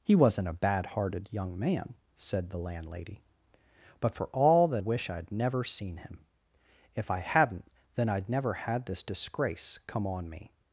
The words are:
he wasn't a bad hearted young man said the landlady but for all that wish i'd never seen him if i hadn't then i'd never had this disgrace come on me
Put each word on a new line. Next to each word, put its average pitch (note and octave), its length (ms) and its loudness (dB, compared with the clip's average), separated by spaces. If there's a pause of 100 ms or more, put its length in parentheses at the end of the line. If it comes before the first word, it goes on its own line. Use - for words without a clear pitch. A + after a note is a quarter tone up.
he G#3 120 8
wasn't A2+ 320 6
a E2+ 60 -2
bad F#2+ 340 0
hearted G2 440 -4
young F#2 260 -4
man B2+ 380 -2 (200)
said F#2 340 -4
the F2+ 80 -6
landlady E2+ 680 -8 (760)
but D3 160 2
for - 120 -2
all D#3+ 400 6
that A#2+ 160 0
wish A2 320 0
i'd E2+ 220 -6
never B2 320 0
seen F2+ 340 -6
him - 280 -16 (680)
if G#2+ 160 -4
i F#2 80 0
hadn't G#2+ 500 2 (260)
then A#2 140 2
i'd G2 200 -2
never B2+ 240 0
had A#2+ 320 -4
this - 180 -6
disgrace - 840 -4
come G#2 200 -2
on F2+ 220 -4
me E2 240 -14 (180)